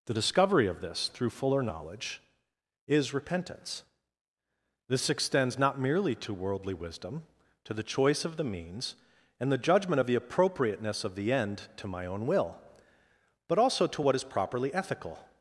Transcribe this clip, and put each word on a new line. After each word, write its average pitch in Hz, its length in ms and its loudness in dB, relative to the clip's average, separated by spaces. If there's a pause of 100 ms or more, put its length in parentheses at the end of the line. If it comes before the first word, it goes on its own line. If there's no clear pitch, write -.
The 120 100 -4
discovery 180 500 4
of 85 160 -2
this 85 320 -6
through 120 160 -2
fuller 135 320 0
knowledge 85 600 -8 (680)
is 139 260 2
repentance. - 720 -6 (1040)
This 127 220 0
extends 135 500 2
not 139 200 2
merely 143 360 2
to - 180 -8
worldly 95 400 -4
wisdom, 90 500 -8 (420)
to - 80 -8
the 107 100 -4
choice 143 420 2
of 165 100 -6
the 165 80 -4
means, 92 520 -6 (440)
and 135 120 2
the 131 80 4
judgment 170 400 4
of 123 100 4
the 123 80 4
appropriateness 113 880 0
of 95 140 -4
the 104 160 0
end 101 300 -2 (140)
to 104 120 -10
my 90 180 -6
own 101 200 -6
will, 147 300 0 (920)
but 170 100 2
also 233 280 4
to 156 160 -4
what 139 140 4
is 127 80 0
properly 123 500 -2
ethical. - 540 -6 (140)